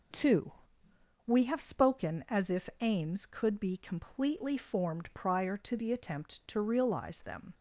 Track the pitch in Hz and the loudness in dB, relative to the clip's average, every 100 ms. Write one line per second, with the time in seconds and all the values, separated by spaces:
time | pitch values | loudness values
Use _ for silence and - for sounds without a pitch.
0 | _ - 294 180 - - - _ - _ | _ 2 6 6 4 -16 -20 _ -20 _
1 | _ _ - 247 247 311 - - 262 262 | _ _ 4 4 4 -2 -6 4 4 4
2 | 165 160 - 214 190 180 - - 226 196 | -4 -4 -2 -2 0 -2 -4 -4 0 0
3 | 156 185 - - 220 208 190 185 - 170 | -2 -4 -8 -2 0 0 -4 -4 -6 -8
4 | - - 277 302 269 277 - 196 175 160 | -6 -2 -2 0 -2 -4 -2 -2 0 -4
5 | 165 - 185 185 185 202 - 233 226 240 | -8 -4 0 2 0 -4 -4 -4 -2 -2
6 | - 147 156 - - 208 208 240 254 156 | -2 -6 -6 -12 -4 -2 2 2 2 0
7 | 80 - - 85 - - | -4 -8 -8 -12 -12 -18